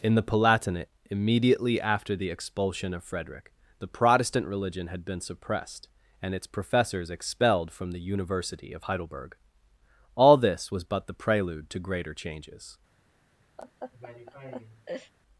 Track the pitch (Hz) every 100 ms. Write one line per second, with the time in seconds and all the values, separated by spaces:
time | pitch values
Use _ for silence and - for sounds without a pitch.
0 | 110 113 107 110 110 113 - 87 - _
1 | _ 101 104 117 123 - 123 117 107 104
2 | - 98 92 82 - - 98 90 95 87
3 | - 90 76 62 _ _ _ _ 95 -
4 | 117 127 123 131 82 101 95 87 85 90
5 | 85 90 - 87 - 104 - - - _
6 | _ _ 95 95 - - 95 123 117 95
7 | 85 87 - - 120 95 82 - 90 87
8 | 87 98 90 95 - - - - - 95
9 | 82 69 67 - _ _ _ _ _ _
10 | _ - 135 147 113 82 - 95 87 98
11 | - 92 - 107 92 78 76 92 90 90
12 | 80 76 85 78 - - - - _ _
13 | _ _ _ _ _ - - _ 254 -
14 | - - - - 135 254 233 - - 262
15 | - _ _